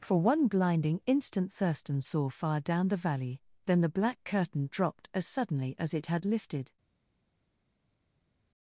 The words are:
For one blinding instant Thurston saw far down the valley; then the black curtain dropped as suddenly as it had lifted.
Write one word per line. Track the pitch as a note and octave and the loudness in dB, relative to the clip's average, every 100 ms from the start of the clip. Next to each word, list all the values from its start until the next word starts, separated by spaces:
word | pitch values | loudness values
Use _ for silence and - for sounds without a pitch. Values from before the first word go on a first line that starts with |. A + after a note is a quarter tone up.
For | - F#3 | 2 2
one | F#3 D#4 B3+ | 4 4 2
blinding | F#3+ F3+ E3 D3+ E3 | 2 2 2 0 -2
instant | - C#4 - G3 F#3 | 2 2 2 -2 -4
Thurston | - F#3 D3+ - C#3 | -2 -2 0 -2 -2
saw | - D#3+ C#3 | 0 0 -2
far | - D#3+ D3+ | -4 -2 -2
down | D3 E3+ F#3 | 0 0 0
the | F#3+ | 0
valley; | F3 C#3 B2+ B2+ _ - - | -2 -2 -4 -8 _ -10 2
then | F3 | 4
the | E3 | 4
black | F#3+ A3 B3+ | 2 -2 -2
curtain | - G3+ F3 D3 C#3 | -4 -2 -2 -2 -4
dropped | - F3 - - | -2 -2 -2 -8
as | F#3+ F3 | -4 -2
suddenly | - A#3+ C#3 C3 - | -2 -2 -2 -2 -4
as | E3 | -2
it | D#3 D3 | -2 -2
had | E3+ | -2
lifted. | G3 A3 - C#3+ C3 _ _ _ _ _ _ _ _ _ _ _ _ _ _ _ _ _ _ _ | 0 -2 -2 -8 -8 _ _ _ _ _ _ _ _ _ _ _ _ _ _ _ _ _ _ _